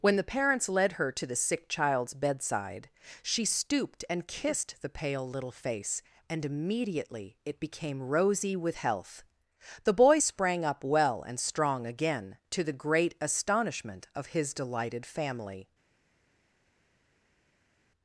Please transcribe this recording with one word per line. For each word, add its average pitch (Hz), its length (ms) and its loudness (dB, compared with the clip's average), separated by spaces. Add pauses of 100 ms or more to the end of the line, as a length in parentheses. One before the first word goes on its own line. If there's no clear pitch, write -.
When 202 140 6
the 196 80 4
parents 269 440 0
led 190 260 4
her 147 200 0
to - 140 -6
the 123 100 -4
sick - 320 -2
child's 135 460 2
bedside, 123 760 -2 (320)
she - 220 -2
stooped - 680 -2
and 175 180 -2
kissed - 540 -4
the 143 80 -6
pale 139 380 -4
little 127 240 -6
face - 500 -4 (280)
and 160 160 -2
immediately 147 1000 -4
it 147 160 -8
became 143 420 -6
rosy 190 540 2
with 165 220 -2
health. - 480 -4 (600)
The 214 100 4
boy 277 260 8
sprang 180 480 0
up 143 180 -2
well 135 380 4
and 120 180 -8
strong 139 460 0
again, 117 540 -2 (100)
to 185 140 -2
the 151 100 -2
great 160 480 2
astonishment 151 920 -2
of 143 140 -6
his 151 260 -2
delighted 120 520 -4
family. 113 640 -6 (2250)